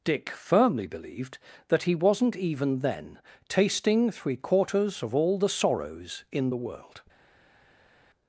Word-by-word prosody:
Dick - - -2
firmly - - +3
believed 130 +1 -11 0.3
that 165 - +2
he 175 - +2
wasn't 205 +6 +3
even 140 -7 -2
then 135 -1 -5 0.3
tasting 210 +4 +3
three 145 - -5
quarters 195 +7 0
of 115 -1 -6
all 165 +8 +2
the 200 +1 +1
sorrows 80 - -3
in 135 -3 -1
the 125 -1 -2
world. 120 - -11
170 Hz, 130 wpm, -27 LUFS, 130-200 Hz, 0.3 s, firmly